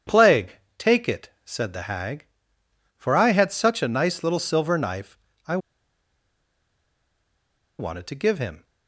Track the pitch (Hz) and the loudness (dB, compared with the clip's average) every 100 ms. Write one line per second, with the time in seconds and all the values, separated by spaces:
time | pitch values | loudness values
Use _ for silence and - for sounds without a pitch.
0 | - 214 220 131 92 - _ _ - 233 | 2 6 6 6 0 -18 _ _ 2 2
1 | 240 98 - _ - - 110 90 85 95 | 0 -6 -10 _ -16 -6 -6 -6 -8 -6
2 | 95 147 _ _ _ _ _ _ _ _ | -6 -8 _ _ _ _ _ _ _ _
3 | - 147 240 196 196 - - - 131 120 | 0 2 4 4 0 2 0 0 -2 0
4 | 175 170 165 170 - 160 156 170 107 92 | -2 -2 -4 -4 0 -2 0 -2 -2 -6
5 | - _ _ _ - 180 - _ _ _ | -10 _ _ _ -6 -6 -6 _ _ _
6 | _ _ _ _ _ _ _ _ _ _ | _ _ _ _ _ _ _ _ _ _
7 | _ _ _ _ _ _ _ - 92 85 | _ _ _ _ _ _ _ -10 -8 -8
8 | - 139 214 190 113 78 _ _ | -10 -2 -2 -2 -6 -8 _ _